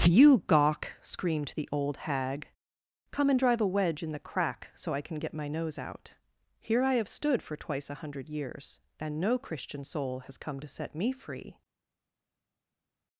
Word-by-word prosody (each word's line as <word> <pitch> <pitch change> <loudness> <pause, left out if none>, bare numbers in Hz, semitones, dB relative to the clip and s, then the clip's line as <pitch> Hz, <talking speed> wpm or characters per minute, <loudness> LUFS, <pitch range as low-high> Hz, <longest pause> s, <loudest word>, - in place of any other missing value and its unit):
"You 255 - +11
gawk!" 150 0 +4
screamed 155 -5 -1
the 150 - -4
old 145 -1 -1
hag. 135 0 -2 0.6
"Come 285 -1 +3
and 270 - +6
drive 245 -2 +4
a 210 - +4
wedge 185 -5 +1
in 160 -2 -4
the 150 - -5
crack - - -3
so - - -3
I 140 - -1
can 155 +1 -7
get - - -5
my 150 -1 -4
nose 160 +1 -3
out. - - -9 0.4
Here 230 +2 +2
I 265 0 +3
have 225 -4 +1
stood 290 0 +1
for 155 - -6
twice 145 -2 -5
a 145 +3 -8
hundred 145 -3 -8
years, 145 -2 -7 0.2
and 155 0 -4
no 220 +9 +3
Christian 145 - -7
soul 130 -2 -3
has 135 +1 -11
come 140 -3 -7
to 150 - -11
set - - -7
me 210 +11 +1
free." 265 0 -10
155 Hz, 180 wpm, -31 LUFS, 145-210 Hz, 0.6 s, You